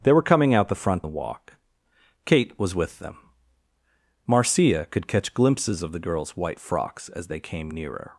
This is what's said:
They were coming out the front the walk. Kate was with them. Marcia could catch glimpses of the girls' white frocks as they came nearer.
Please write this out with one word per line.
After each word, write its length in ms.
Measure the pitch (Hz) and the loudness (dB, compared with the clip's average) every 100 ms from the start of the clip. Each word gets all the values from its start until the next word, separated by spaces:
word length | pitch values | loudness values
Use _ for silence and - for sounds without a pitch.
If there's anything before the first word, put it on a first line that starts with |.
They 100 | 135 | 6
were 100 | 156 | 4
coming 300 | 156 165 143 | 6 4 6
out 140 | 113 98 | 4 2
the 80 | |
front 300 | 98 101 90 | -2 0 -2
the 60 | 78 | -4
walk. 480 | 76 60 - - _ _ _ _ _ _ _ | -8 -10 -12 -18 _ _ _ _ _ _ _
Kate 320 | - 156 120 - | 2 2 2 -4
was 160 | 98 | -4
with 260 | 92 80 - | -2 -4 -6
them. 180 | 80 78 _ _ _ _ _ _ _ _ _ _ - | -16 -16 _ _ _ _ _ _ _ _ _ _ 2
Marcia 600 | 120 120 - 165 80 - | 2 4 4 4 2 -2
could 180 | 107 - | -6 -2
catch 260 | 104 - | -2 -2
glimpses 480 | - 127 139 - 87 | 2 2 2 -2 -4
of 80 | 82 | -6
the 80 | 82 | -6
girls' 380 | 82 82 78 - | -4 -4 -6 -6
white 220 | 85 - | -6 -6
frocks 500 | - 82 - - - | -4 -4 -4 -10 -14
as 180 | 90 85 | -14 -10
they 120 | 80 | -12
came 300 | - 82 78 | -10 -10 -10
nearer. 380 | 78 76 50 - | -10 -10 -12 -14